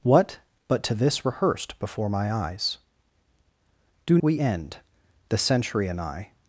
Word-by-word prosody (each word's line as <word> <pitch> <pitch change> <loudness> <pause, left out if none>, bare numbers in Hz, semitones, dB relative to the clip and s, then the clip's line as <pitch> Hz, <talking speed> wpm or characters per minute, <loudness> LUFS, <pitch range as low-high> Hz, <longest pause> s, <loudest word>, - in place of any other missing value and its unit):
What - - +5 0.3
but - - +1
to 120 - 0
this 135 +5 +2
rehearsed 130 0 -1
before 105 -1 -4
my 100 +1 -1
eyes? 95 -2 -2 1.3
Do 170 - +6
we 155 -1 +2
end, 105 - -2 0.5
the - - 0
century 120 -5 +2
and 90 -1 -5
I? 80 -4 -8
110 Hz, 140 wpm, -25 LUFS, 95-130 Hz, 1.3 s, Do